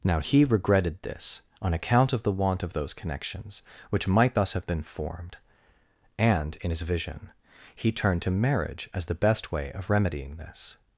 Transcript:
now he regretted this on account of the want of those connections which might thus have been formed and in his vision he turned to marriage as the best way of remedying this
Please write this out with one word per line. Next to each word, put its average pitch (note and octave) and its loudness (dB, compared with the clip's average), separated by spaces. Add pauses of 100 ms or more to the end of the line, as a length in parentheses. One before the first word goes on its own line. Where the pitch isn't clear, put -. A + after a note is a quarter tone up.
now E2+ 2
he C#3 4
regretted G2 2
this - -4 (200)
on E2+ 2
account A#2+ 4
of A2+ -2
the G#2 0
want F#2+ 0
of F2 -6
those D2 -4
connections - -8 (280)
which - 0
might A2+ 4
thus G2+ 2
have F#2 -4
been D#2+ -2
formed E2 -10 (800)
and E2 2
in E2+ -2
his D#2+ -2
vision D#2+ -4 (440)
he A2+ 0
turned F#2 2
to F#2 0
marriage G#2 0
as F2+ -4
the - -2
best - 0
way C#2+ -4
of - -8
remedying D#2+ 0
this - -8 (200)